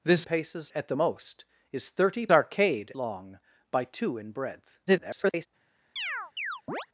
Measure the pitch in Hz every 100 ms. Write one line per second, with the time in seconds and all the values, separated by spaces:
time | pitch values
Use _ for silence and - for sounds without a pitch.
0 | 151 175 - 165 151 170 147 151 - 135
1 | 160 101 - - - _ _ 131 - -
2 | 190 233 226 160 - - 202 117 98 135
3 | 120 95 95 95 _ _ _ 127 127 -
4 | 220 117 107 107 127 82 _ - - 190
5 | - - 196 170 - _ _ _ _ -
6 | 719 554 349 - 1077 988 - - -